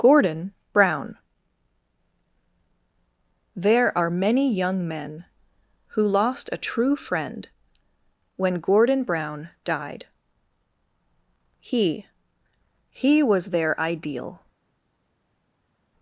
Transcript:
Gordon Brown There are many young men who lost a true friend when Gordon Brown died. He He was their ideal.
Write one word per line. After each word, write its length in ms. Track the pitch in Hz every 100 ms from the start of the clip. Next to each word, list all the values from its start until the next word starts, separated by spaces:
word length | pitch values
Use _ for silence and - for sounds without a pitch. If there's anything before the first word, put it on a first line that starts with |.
Gordon 520 | 226 294 190 160 185 _ _
Brown 440 | 208 190 151 - - _ _ _ _ _ _ _ _ _ _ _ _ _ _ _ _ _ _ _ _ _ _ _
There 400 | - 196 233 247
are 140 | - 170
many 420 | 175 196 254 277
young 360 | 190 185 190 170
men 380 | 156 143 156 - _ _ _ _ _ _
who 120 | - 208
lost 420 | 196 226 254 -
a 60 | -
true 380 | - - 254
friend 520 | 285 - 170 143 - - _ _ _ _ _ _ _ _
when 200 | - 185
Gordon 480 | 175 165 202 233 269
Brown 460 | 247 165 151 147 165 _
died. 420 | - 151 147 - - _ _ _ _ _ _ _ _ _ _ _ _ _ _ _
He 460 | - 247 185 156 - _ _ _ _ _ _ _ _
He 320 | - 262 302
was 260 | 277 196 170
their 300 | 170 160 -
ideal. 640 | 165 165 156 135 - 175 _ _ _ _ _ _ _ _ _ _ _ _ _ _ _ _